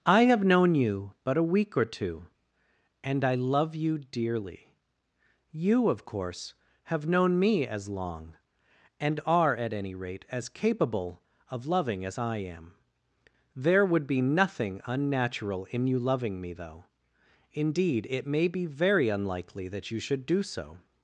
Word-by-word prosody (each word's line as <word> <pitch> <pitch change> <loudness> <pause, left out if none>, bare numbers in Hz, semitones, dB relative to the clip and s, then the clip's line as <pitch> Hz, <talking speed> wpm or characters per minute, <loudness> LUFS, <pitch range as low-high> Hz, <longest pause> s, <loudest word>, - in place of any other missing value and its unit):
I 225 - +8
have 240 -4 +6
known 180 -2 +7
you 100 -8 0
but 130 +2 0
a 165 - +4
week 200 +5 +1
or - - +4
two, 90 -6 -7 0.8
and 135 +1 -1
I 130 -1 +3
love 140 +5 +1
you 160 0 -1
dearly. 115 - -6 0.8
You, 205 +9 +3
of 110 - -2
course, 90 -6 -7 0.3
have 160 -2 -3
known 180 +1 +4
me 195 - +3
as 105 -3 -7
long, 90 -5 -8 0.7
and 150 +1 -1
are 160 -4 +5
at 115 -1 -4
any 100 -3 -6
rate 95 0 -10
as 125 -1 -5
capable 120 - -1 0.3
of 130 +1 -8
loving 125 - 0
as 95 0 -7
I 115 -2 -3
am. 85 -3 -11 0.8
There 175 +9 +5
would 165 -6 +1
be 135 -3 +1
nothing 135 - +1
unnatural 120 -7 -2
in 125 +1 -2
you 130 0 +1
loving 120 -7 -2
me 90 -1 -8
though, 85 -1 -14 0.7
indeed, 150 - 0
it 130 +1 -3
may 150 +5 +2
be 180 0 -4
very 175 - +3
unlikely 95 -2 -5
that 100 +3 -9
you 110 - -4
should 135 +2 -3
do 180 +6 +2
so." 90 - -9
130 Hz, 155 wpm, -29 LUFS, 100-165 Hz, 0.8 s, I